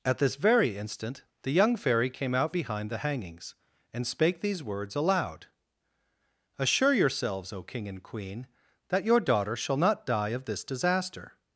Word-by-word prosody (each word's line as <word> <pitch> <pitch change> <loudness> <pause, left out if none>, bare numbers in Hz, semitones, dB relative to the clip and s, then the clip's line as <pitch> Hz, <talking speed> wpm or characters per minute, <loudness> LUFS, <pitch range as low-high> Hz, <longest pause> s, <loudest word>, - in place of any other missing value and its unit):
At 130 0 +1
this 135 -2 +2
very 205 - +4
instant 105 +5 -7 0.2
the 135 - -2
young 205 +9 +5
Fairy 125 - +2
came 130 0 -4
out 130 +7 +1
behind 105 -12 -4
the 115 - -4
hangings, 100 - -6 0.4
and 120 +1 -4
spake 160 +8 +1
these 200 -5 -2
words 100 -2 -6
aloud: 185 +6 0 1.1
"Assure 280 +2 +4
yourselves, 100 - 0
O 95 -3 -8
King 110 +2 -8
and 95 -1 -10
Queen, 110 +5 -9 0.4
that 190 +1 +1
your 235 +2 +6
daughter 105 - +1
shall 135 +4 -1
not 185 +8 +2
die 105 -4 0
of 125 +3 -4
this - - -5
disaster. 180 +7 -2
130 Hz, 165 wpm, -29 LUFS, 105-180 Hz, 1.1 s, your